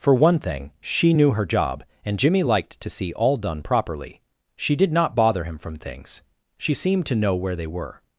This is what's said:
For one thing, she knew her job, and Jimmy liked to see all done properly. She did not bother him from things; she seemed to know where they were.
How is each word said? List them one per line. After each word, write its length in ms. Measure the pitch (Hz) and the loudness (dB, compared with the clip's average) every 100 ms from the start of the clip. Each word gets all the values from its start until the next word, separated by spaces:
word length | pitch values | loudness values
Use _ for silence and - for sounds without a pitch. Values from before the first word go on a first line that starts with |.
For 140 | - | 4
one 240 | 127 160 170 | 6 6 4
thing, 320 | 92 67 69 _ | -2 -6 -10 _
she 320 | - - 170 | -6 2 4
knew 200 | 160 147 | 6 4
her 120 | 110 | 2
job, 400 | 92 104 73 65 - _ 104 | 0 0 0 -4 -12 _ -6
and 120 | 101 | 0
Jimmy 240 | 139 190 | 2 2
liked 380 | 143 104 - - | 2 0 -2 -12
to 80 | 104 | -6
see 240 | - 87 | -4 -4
all 240 | - 120 139 | 0 0 0
done 260 | 95 80 | -4 -6
properly. 600 | - 123 95 76 69 - _ _ _ _ | -2 -2 -2 -8 -10 -16 _ _ _ _
She 200 | - 147 | -4 0
did 160 | 180 | 2
not 260 | 160 160 | 2 0
bother 300 | 117 113 95 | 2 2 2
him 120 | 82 80 | -4 -8
from 200 | 82 80 | -10 -10
things; 440 | - 64 - - _ _ _ _ | -12 -12 -12 -14 _ _ _ _
she 160 | - | -4
seemed 320 | 143 185 190 | 0 0 0
to 100 | - | 0
know 180 | 117 104 | 0 2
where 220 | 92 92 | 0 -2
they 100 | 87 | -4
were. 360 | 80 87 69 - _ | -4 -6 -8 -12 _